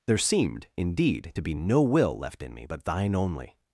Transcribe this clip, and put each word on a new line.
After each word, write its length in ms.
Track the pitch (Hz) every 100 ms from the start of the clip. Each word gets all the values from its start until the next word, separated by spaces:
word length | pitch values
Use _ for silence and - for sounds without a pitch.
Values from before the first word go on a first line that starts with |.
| -
There 100 | 110
seemed, 500 | - 208 92 57 -
indeed, 580 | - 87 87 160 69 85
to 60 | -
be 140 | 82
no 280 | 73 87 135
will 360 | 135 156 101 57
left 260 | 67 -
in 100 | 64
me 120 | 57
but 220 | 62 80
Thine 300 | - 85 101
only. 420 | 95 95 76 64 _ _